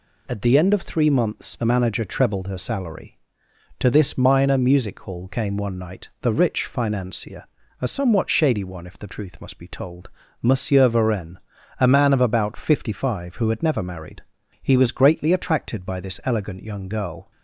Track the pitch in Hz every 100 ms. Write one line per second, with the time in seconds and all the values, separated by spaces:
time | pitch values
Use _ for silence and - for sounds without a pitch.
0 | _ _ - 107 120 135 185 202 - 160
1 | 151 139 110 - - - 117 123 120 107
2 | 107 - 120 101 92 95 - 104 87 76
3 | - _ _ _ _ _ _ - 127 139
4 | 147 - 127 135 139 135 127 139 113 -
5 | - 87 92 - 104 101 101 92 90 92
6 | - _ 123 113 175 - - - 113 104
7 | 92 - - 85 - _ _ _ 135 -
8 | 277 202 - - 143 110 92 92 87 -
9 | 101 - 95 - 98 - 87 - 95 87
10 | - - _ _ 117 131 - 139 127 113
11 | 110 104 82 87 _ _ _ - 127 139
12 | 143 135 123 113 104 - - 147 - 101
13 | 127 98 87 - 110 110 160 135 90 85
14 | 80 - - _ _ _ - 131 127 -
15 | 139 160 156 180 - 160 - 101 90 92
16 | 92 - - 117 101 92 110 101 95 107
17 | 92 82 - _